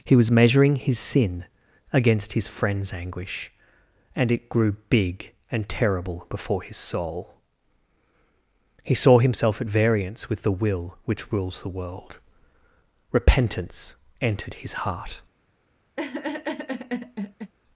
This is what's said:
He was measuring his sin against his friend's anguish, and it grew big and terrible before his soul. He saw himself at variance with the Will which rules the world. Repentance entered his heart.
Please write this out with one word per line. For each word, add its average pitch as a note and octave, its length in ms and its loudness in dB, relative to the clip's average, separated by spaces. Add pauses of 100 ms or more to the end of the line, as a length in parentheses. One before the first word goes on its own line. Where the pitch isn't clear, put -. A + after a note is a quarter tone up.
He - 120 4
was A#2 160 6
measuring C3 460 6
his B2+ 220 0
sin F#2 460 2 (480)
against A#2 400 2
his A2 140 0
friend's G2+ 460 -2
anguish, F2 580 -10 (640)
and A#2+ 160 0
it - 180 -2
grew A2 240 2 (160)
big F#2+ 440 0 (180)
and G#2+ 180 -6
terrible F#2 600 -2
before G2+ 340 -4
his - 140 -8
soul. F2 600 -6 (1500)
He C3 100 0
saw B2+ 240 6
himself A#2+ 420 0
at A2+ 80 -6
variance G#2 640 0
with G#2+ 120 -6
the G#2 100 0
Will F#2 520 -4
which - 280 -6
rules F#2 300 -4
the G2+ 60 -10
world. F2+ 520 -10 (920)
Repentance - 840 2 (260)
entered A2+ 340 -4
his - 180 -6
heart. - 460 -8 (2500)